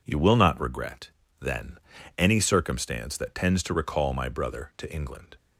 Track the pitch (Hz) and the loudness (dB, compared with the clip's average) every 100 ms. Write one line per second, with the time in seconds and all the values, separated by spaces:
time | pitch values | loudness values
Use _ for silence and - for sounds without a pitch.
0 | - 73 87 117 90 - 65 64 60 - | -4 4 6 8 6 4 -6 -4 -8 -10
1 | - _ _ _ 64 60 62 - _ - | -20 _ _ _ -6 -6 -8 -16 _ -20
2 | - - 90 110 - 92 76 62 - 60 | -16 0 4 4 4 2 2 -4 -4 -8
3 | 67 - - - 90 92 - 82 78 78 | -8 -8 -8 0 2 2 0 -2 -2 -2
4 | 71 65 64 69 64 62 67 - - 80 | 0 -2 -4 -4 -4 -6 -14 -12 -10 -6
5 | 69 - - - _ | -8 -10 -18 -20 _